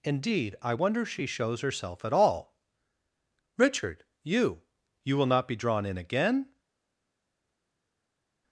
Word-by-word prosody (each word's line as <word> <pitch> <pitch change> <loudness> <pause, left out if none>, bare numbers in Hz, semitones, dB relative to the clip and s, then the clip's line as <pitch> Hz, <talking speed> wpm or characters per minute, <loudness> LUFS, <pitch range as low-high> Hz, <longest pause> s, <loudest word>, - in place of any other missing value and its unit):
Indeed, 145 - -1
I 120 0 -1
wonder 200 - +1
she 140 - -5
shows 120 -1 -3
herself 110 -10 -5
at - - -3
all." - - +4 1.0
"Richard, - - +2 0.2
you - - +1 0.4
you 135 +1 0
will 140 - +4
not 130 0 +3
be 120 - -3
drawn 110 -2 -1
in 95 -2 -5
again?" 210 - 0
130 Hz, 120 wpm, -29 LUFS, 115-170 Hz, 1.0 s, all